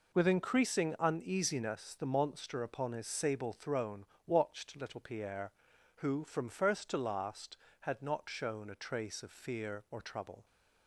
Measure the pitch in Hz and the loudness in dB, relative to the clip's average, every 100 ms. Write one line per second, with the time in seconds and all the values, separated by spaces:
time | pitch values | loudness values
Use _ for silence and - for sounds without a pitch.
0 | _ 180 175 185 - 254 240 - 160 156 | _ 4 6 4 6 4 6 4 2 4
1 | 160 160 175 190 170 139 110 107 - - | 2 2 0 0 2 0 -2 -4 -8 -6
2 | 139 135 147 - - 143 117 - 127 117 | 2 4 4 0 -6 -4 -4 -4 -4 -4
3 | 104 - 151 135 123 101 - 139 113 101 | -6 0 0 0 -2 -4 -2 0 0 -6
4 | 98 _ - 165 - - - 139 131 123 | -14 _ 4 4 4 -2 -14 -8 -8 -8
5 | - 113 101 98 101 _ _ _ _ - | -8 -6 -4 -4 -8 _ _ _ _ -4
6 | 147 139 156 - 120 - 190 202 - 165 | 0 0 -2 -4 -4 2 2 2 -2 0
7 | 117 98 98 - - - - _ - 135 | 0 0 -2 -6 -16 -18 -20 _ -6 -4
8 | 139 151 - - 123 110 104 101 - 123 | -2 -4 -4 -4 -4 -4 -8 -10 -4 -4
9 | 107 - 101 - - 117 107 104 - 117 | -4 -8 -12 -10 -6 -4 -4 -6 -8 -10
10 | - 113 95 107 - _ _ _ | -6 -8 -8 -12 -18 _ _ _